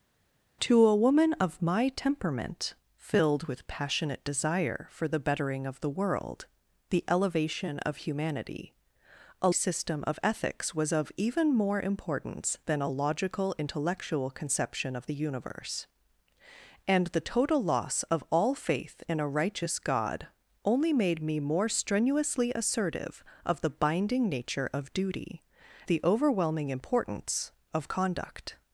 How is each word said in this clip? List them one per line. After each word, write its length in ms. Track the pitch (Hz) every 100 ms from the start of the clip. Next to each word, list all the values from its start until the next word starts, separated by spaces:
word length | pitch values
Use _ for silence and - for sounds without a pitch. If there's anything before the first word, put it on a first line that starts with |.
| _ _ _ _ _ _
To 240 | - 233 226
a 80 | 208
woman 360 | 240 294 320 311
of 220 | 165 -
my 260 | 165 190 262
temperament, 840 | - - - 175 127 - - - - _ _
filled 460 | - - 156 147
with 220 | 160 127 -
passionate 600 | - 143 - 151 - -
desire 640 | 143 156 175 143 - -
for 160 | - 156
the 120 | 151
bettering 460 | 139 143 139 135 135
of 140 | 131
the 100 | 147
world, 580 | 151 196 120 58 60 - _ _ _ _
the 160 | - -
elevation 720 | 180 196 170 156 - 175 143
of 160 | - 147
humanity, 760 | - 143 160 143 - - - _ _ _ _ - - _
a 80 | 185
system 540 | 175 - - - 151 -
of 140 | 165
ethics 540 | 208 220 - - - 156
was 160 | 156
of 200 | 156 147 -
even 380 | 214 285 311 247
more 260 | 202 202
importance 760 | 196 202 - 139 - - - - -
than 160 | 147
a 80 | 143
logical, 680 | 135 143 156 185 - 190 -
intellectual 720 | 147 160 156 185 - 151 131
conception 680 | - 143 - 127 - 135 127
of 120 | 120
the 60 |
universe; 760 | 143 151 131 - - - - - _ _ _ _ _ - - - - -
and 220 | 190 175
the 180 | 170 -
total 380 | 240 285 311
loss 400 | 180 127 131 -
of 200 | - 165 -
all 240 | 165 220
faith 480 | 277 - 139 - - -
in 120 | 160
a 80 | 147
righteous 520 | 147 180 - 165 -
God 480 | - 127 110 - - _ _ _
only 300 | 190 254 330
made 260 | 285 190 160
me 200 | 156 151
more 280 | 143 160 220
strenuously 840 | - - 202 240 285 294 - 240
assertive 680 | 233 - - 185 - - - - -
of 180 | - 165
the 120 | 156
binding 560 | - 147 170 208 254 226
nature 400 | 135 - - 131
of 220 | 143 139
duty 480 | 190 190 - - - _ _ - -
the 180 | - 165
overwhelming 680 | 165 220 294 208 160 160 143
importance 840 | 131 - 247 - 104 - - - _ _
of 160 | 156 -
conduct. 680 | - 185 175 - - - - _